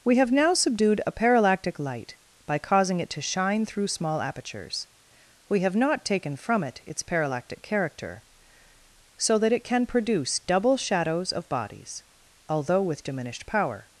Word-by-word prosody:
We 250 0 +5
have 260 -1 +4
now 300 +6 +5
subdued 220 -11 +3
a - - -1
parallactic 195 -7 +3
light 130 -7 -8 0.3
by 150 - 0
causing 190 +2 +2
it 165 - -5
to 150 - -6
shine 195 +8 0
through 205 -2 -3
small 155 -5 -2
apertures, - - -7 0.6
we 205 - +4
have 190 +1 0
not 265 +4 +2
taken 160 -9 -2
from 225 - 0
it - - -10
its 155 - -6
parallactic 140 -8 -3
character; 195 -8 -4 0.9
so 225 - +4
that 220 +1 +2
it 245 - +1
can 245 +1 +1
produce 225 - 0
double 230 +9 +3
shadows 175 -6 0
of 170 - -7
bodies, 115 -5 -7 0.4
although 155 +5 +1
with 160 -7 -3
diminished 125 -4 -8
power. - - -2
190 Hz, 160 wpm, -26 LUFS, 155-230 Hz, 0.9 s, We